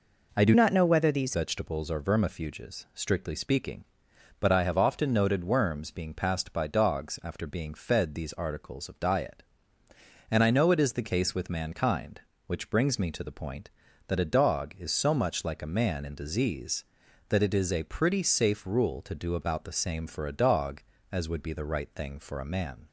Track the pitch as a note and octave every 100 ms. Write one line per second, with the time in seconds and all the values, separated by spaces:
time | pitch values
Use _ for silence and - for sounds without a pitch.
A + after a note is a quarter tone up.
0 | _ _ _ - G#3 A3+ A3 F#3+ F3 E3
1 | D#3 C#3 C3 - - - - D#2+ D#2 D#2
2 | D2+ A2 F#2+ - D#2 - B1+ - - -
3 | - F#2 - D#2+ - C3+ - A1+ - _
4 | _ _ - _ G2 F#2 F2+ E2+ A2+ -
5 | C#3+ A2+ G2 F#2+ F2 C3 F#2+ D2 D2+ -
6 | D#2+ D#2 F#2 F#2 - E2+ D#2 G#2+ G#2+ C#2+
7 | D2+ - E2+ - D2+ E2+ D#2 D2 - A#2+
8 | E2 E2 D#2 - E2 D2 - C#2 - -
9 | F2+ F#2+ C2+ - _ _ _ _ _ -
10 | - - - A2 A2+ B2+ E3+ E3 C#3 -
11 | A2+ F2+ F#2 F#2 F2+ E2+ D#2+ - B2+ D#2+
12 | C2+ - _ _ - F2+ - G#2+ C#3 A#2+
13 | F2 - - - D2+ C#2+ - _ _ _
14 | - F2+ E2+ B2+ C#3 D2 D2 G2 F2 -
15 | C#3+ D3+ F2+ - E2+ D#2 D#2 F#2+ A#2 D2
16 | C#2+ C#2+ D2 F#2 C3 C#2 A#1+ - _ _
17 | _ _ _ G#2 G2+ G2+ F2+ F2 D2+ -
18 | E3 G3 - - A2 G#2 F#2 A2+ G2+ C2+
19 | - D#2+ E2+ E2+ E2+ D#2+ - - F#2 D#2+
20 | D#2+ - D2 C#2+ B2+ F2+ C#2+ C#2+ _ _
21 | _ F#2+ D#2+ E2 D#2+ D2+ D2+ D2+ D2 -
22 | C#2+ C#2+ - C#2 C#2 F#2 D#2 B1 D2